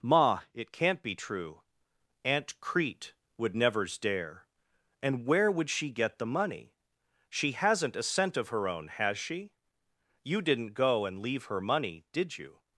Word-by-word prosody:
Ma, - - +6
it 115 -1 -9
can't 175 +1 +2
be 110 -5 -3
true. 85 -5 -7 0.6
Aunt 140 +2 +1
Crete - - -2 0.2
would 115 -1 -2
nevers 110 -5 +2
dare. 95 -4 -3 0.6
And 130 -3 -1
where 200 +8 +6
would 165 -6 0
she 150 0 0
get 115 -3 -1
the - - -3
money? - - -2 0.6
She 145 - +1
hasn't 210 - +2
a - - -2
cent 190 -1 +2
of - - -1
her 100 - -1
own, 80 -4 -5
has 100 +3 0
she? 185 - -6 0.7
You 185 +11 0
didn't 120 - +1
go 125 -3 +3
and 95 0 -5
leave 130 +5 -3
her 95 - -4
money, 80 -4 -1
did 175 +2 -2
you?" - - -15
120 Hz, 165 wpm, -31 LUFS, 100-160 Hz, 0.7 s, Ma